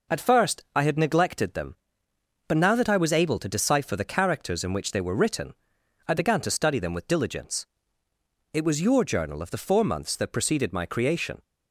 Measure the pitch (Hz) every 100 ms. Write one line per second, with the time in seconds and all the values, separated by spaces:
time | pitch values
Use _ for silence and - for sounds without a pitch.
0 | _ 165 - 247 190 - _ 143 147 151
1 | 156 160 180 - 95 85 71 - _ _
2 | _ _ _ _ _ 156 180 233 233 202
3 | 165 160 170 107 101 104 - 147 - 92
4 | 98 - 190 160 - 85 90 98 - 101
5 | 87 101 226 - 73 - _ _ _ _
6 | - 165 170 208 - - 156 135 87 87
7 | - 170 107 78 - - - _ _ _
8 | _ _ _ _ _ 156 160 151 190 262
9 | 185 98 76 73 85 - - 196 190 78
10 | 71 - 104 - - 151 107 92 87 -
11 | 123 165 - - _ _ _